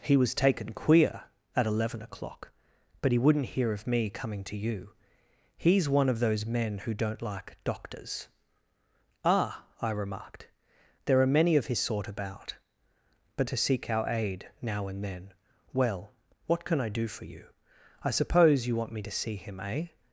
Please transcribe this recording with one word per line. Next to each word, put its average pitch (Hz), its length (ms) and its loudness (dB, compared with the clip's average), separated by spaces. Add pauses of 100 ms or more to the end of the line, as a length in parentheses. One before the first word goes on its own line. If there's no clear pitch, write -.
"He 143 160 4
was 123 160 4
taken 113 400 0
queer - 520 4 (300)
at 117 120 2
eleven 110 340 -2
o'clock, - 500 -12 (500)
but 135 100 2
he 120 80 4
wouldn't 143 380 2
hear 120 140 0
of 104 140 -6
me 120 240 0
coming 104 360 -6
to - 120 -8
you. 104 360 -4 (640)
He's 180 300 2
one 139 220 4
of 117 100 0
those 110 260 0
men 110 340 -2
who 110 160 -4
don't 110 260 -2
like 101 420 -8
doctors." - 640 -6 (960)
"Ah!" 165 400 2 (160)
I 113 120 -2
remarked; 101 560 -6 (580)
"there 131 160 6
are 131 60 6
many 160 280 4
of 139 120 4
his 123 100 0
sort 104 300 -2
about. 98 480 -8 (800)
But 131 140 0
to 123 100 -4
seek - 320 0
our 113 180 0
aid 107 420 -2 (120)
now 104 260 -4
and 98 160 -6
then. 95 300 -8 (400)
Well, 107 400 -2 (320)
what 165 180 0
can 156 160 0
I 117 80 -2
do 104 200 -2
for - 180 -10
you? - 240 -16 (540)
I 131 80 -2
suppose 147 560 4
you 117 100 0
want 113 160 -4
me 110 80 -6
to 104 100 -10
see - 240 -6
him 98 240 -12
eh?" 113 280 -6 (240)